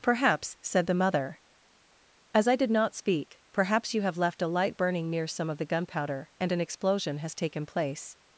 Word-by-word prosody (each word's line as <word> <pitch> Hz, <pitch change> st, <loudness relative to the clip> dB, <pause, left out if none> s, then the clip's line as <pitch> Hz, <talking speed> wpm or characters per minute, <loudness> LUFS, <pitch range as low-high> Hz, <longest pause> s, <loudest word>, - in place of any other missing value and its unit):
"Perhaps," 245 Hz, -, +3 dB
said 180 Hz, -3 st, +2 dB
the 185 Hz, -, +2 dB
mother, 180 Hz, -7 st, +1 dB, 0.9 s
as 215 Hz, +1 st, +5 dB
I 250 Hz, -, +7 dB
did 265 Hz, -3 st, +1 dB
not 220 Hz, 0 st, +3 dB
speak, 170 Hz, -8 st, -2 dB
"perhaps 215 Hz, +4 st, +2 dB
you 220 Hz, -, +1 dB
have 190 Hz, -4 st, -1 dB
left 175 Hz, 0 st, 0 dB
a 175 Hz, -, +1 dB
light 180 Hz, +4 st, 0 dB
burning 180 Hz, -3 st, 0 dB
near 165 Hz, -1 st, -1 dB
some 160 Hz, 0 st, -3 dB
of 150 Hz, -, -6 dB
the 160 Hz, -, -2 dB
gunpowder, 150 Hz, -3 st, -3 dB
and 180 Hz, 0 st, 0 dB
an 175 Hz, -, +1 dB
explosion 180 Hz, -2 st, 0 dB
has 160 Hz, +1 st, -7 dB
taken 155 Hz, -2 st, -4 dB
place." 150 Hz, -3 st, -4 dB
175 Hz, 195 wpm, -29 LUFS, 160-200 Hz, 0.9 s, I